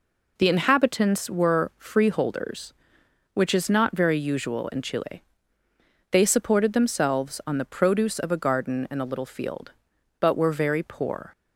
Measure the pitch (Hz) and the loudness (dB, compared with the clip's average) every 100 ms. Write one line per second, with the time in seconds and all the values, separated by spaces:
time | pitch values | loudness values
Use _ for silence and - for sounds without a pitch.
0 | _ _ _ _ 185 175 - 269 262 - | _ _ _ _ 2 4 4 4 2 2
1 | 202 202 - 175 170 165 - _ - 214 | 0 0 -4 0 2 2 0 _ -2 2
2 | 214 170 127 - - - - _ _ _ | 2 2 -4 -4 -10 -10 -16 _ _ _
3 | _ _ _ - 185 190 175 208 226 - | _ _ _ -2 0 0 2 0 0 2
4 | 170 156 143 139 123 117 - 131 - 120 | 0 2 0 -2 -2 -4 -4 -6 -6 -8
5 | - - _ _ _ _ _ _ _ _ | -8 -14 _ _ _ _ _ _ _ _
6 | _ 185 202 240 - 208 214 240 240 - | _ 2 4 2 2 2 2 2 0 2
7 | 143 135 139 - - 143 131 - 185 202 | 0 0 -4 -8 -4 -4 -4 0 2 2
8 | 220 - 165 170 135 131 131 127 131 139 | 0 -4 -4 -2 0 0 -2 -6 -4 -6
9 | 127 131 131 - 127 - - _ _ _ | -6 -6 -8 -8 -8 -8 -16 _ _ _
10 | _ _ 165 143 160 156 147 151 - - | _ _ 0 2 0 0 0 0 -4 -6
11 | 139 - - _ _ | -6 -6 -12 _ _